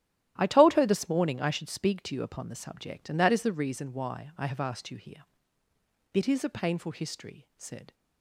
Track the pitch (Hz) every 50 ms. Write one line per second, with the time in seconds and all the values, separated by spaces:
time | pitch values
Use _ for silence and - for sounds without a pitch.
0 | _ _ _ _ _ _ _ - 196 196 - 269 302 330 - 311 277 208 208 -
1 | - - 160 170 180 160 127 123 139 147 147 - 160 - - - - 196 196 185
2 | _ - 139 123 117 113 - - 123 113 117 - - - - - - - - -
3 | _ - 147 165 180 185 233 220 - 233 185 151 147 135 127 - 143 135 123 131
4 | 131 123 123 117 117 147 160 - 139 135 131 131 143 131 120 - - - 127 113
5 | - - - - - _ _ _ _ _ _ _ _ _ _ _ _ _ _ _
6 | _ _ - 196 190 254 277 262 - 285 - - - 170 170 170 - 165 147 -
7 | 160 - - - - - - - _ _ _ _ - - - - - - _ _
8 | _ _ _ _